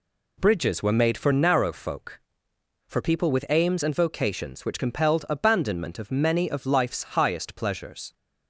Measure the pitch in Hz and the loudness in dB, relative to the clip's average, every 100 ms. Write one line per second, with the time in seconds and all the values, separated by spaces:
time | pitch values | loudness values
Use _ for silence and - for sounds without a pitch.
0 | _ _ _ _ 196 214 113 90 101 113 | _ _ _ _ 2 4 2 2 2 4
1 | 117 113 143 139 165 160 95 - - 69 | 2 2 2 2 4 2 0 -2 -8 -8
2 | - - _ _ _ _ _ _ _ 170 | -12 -20 _ _ _ _ _ _ _ -4
3 | - 165 165 131 - 156 175 180 151 147 | 0 0 2 0 2 2 2 0 0 0
4 | 170 - 117 90 71 65 - - 127 - | -2 0 -2 -2 -8 -6 -8 -4 -4 0
5 | 156 160 - 147 220 214 117 90 85 85 | 2 2 -2 0 2 2 0 -2 -4 -8
6 | 107 135 160 165 180 143 131 139 123 - | -4 0 2 0 -2 -4 0 0 0 -6
7 | - - 139 85 - - 107 92 - - | -4 0 0 0 -8 -6 -4 -4 -10 -14
8 | - _ _ _ | -16 _ _ _